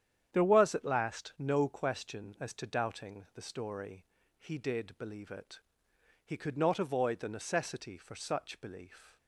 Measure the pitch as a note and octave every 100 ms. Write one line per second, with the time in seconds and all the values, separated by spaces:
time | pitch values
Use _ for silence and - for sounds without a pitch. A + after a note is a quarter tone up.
0 | _ _ _ F3+ F3+ G#3+ G3+ D#3 - B2+
1 | A2+ - - - C#3 C#3+ C#3+ - C#3+ A#2+
2 | - G#2 G2+ G2+ A#2+ - A#2 A#2+ A2+ A2+
3 | G#2 G2+ F#2+ - - - A2 G2+ G2 F#2
4 | _ _ _ _ - D#3 C3 A#2 G#2 -
5 | A2+ G#2 G2+ G2 - - _ _ _ _
6 | _ _ _ D#3 D#3 B2+ D#3+ E3+ D#3 C3+
7 | B2 A#2 A2+ G#2+ - E3+ - A#2+ - F#2
8 | - - - D3 - - G#2+ F#2 F2 -
9 | - _